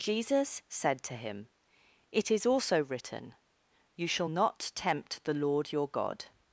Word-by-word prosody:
Jesus 230 +7 +1
said 130 -2 0
to 125 - -6
him, 110 -1 -9 0.6
"It 220 0 +2
is 215 -2 +4
also 240 - +4
written, 130 -5 -8 0.6
"'You 170 - -3
shall 170 0 +1
not 185 +7 +1
tempt - - -1
the 155 - 0
Lord 145 +1 +1
your 145 -1 0
God.'" - - -3
160 Hz, 145 wpm, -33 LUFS, 135-220 Hz, 0.6 s, is